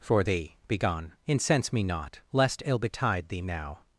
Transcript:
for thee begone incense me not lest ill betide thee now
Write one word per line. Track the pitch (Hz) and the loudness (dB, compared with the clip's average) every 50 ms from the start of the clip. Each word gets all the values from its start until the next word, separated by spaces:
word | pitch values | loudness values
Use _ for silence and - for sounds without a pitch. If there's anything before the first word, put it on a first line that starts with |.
for | - - 117 104 | 2 4 2 4
thee | 90 98 95 87 78 - - _ _ | 4 4 0 0 -2 -6 -16 _ _
begone | - 117 95 - 98 82 82 82 82 - _ _ | -4 -2 0 2 0 0 -2 -6 -12 -16 _ _
incense | - 147 131 - - 160 131 - - - | 0 0 0 4 4 2 2 2 0 -2
me | 117 98 | 0 0
not | 92 87 80 73 - - - _ _ | 0 -2 -4 -6 -10 -14 -18 _ _
lest | - 135 131 127 - - - | 2 2 2 2 0 -6 -2
ill | 143 131 113 | -2 0 0
betide | 113 110 - - 131 117 98 90 82 - | 0 -4 -4 -2 0 0 0 0 -2 -6
thee | 98 87 | -8 -6
now | 90 92 87 80 76 73 76 - _ _ _ | -4 -4 -4 -6 -6 -8 -12 -14 _ _ _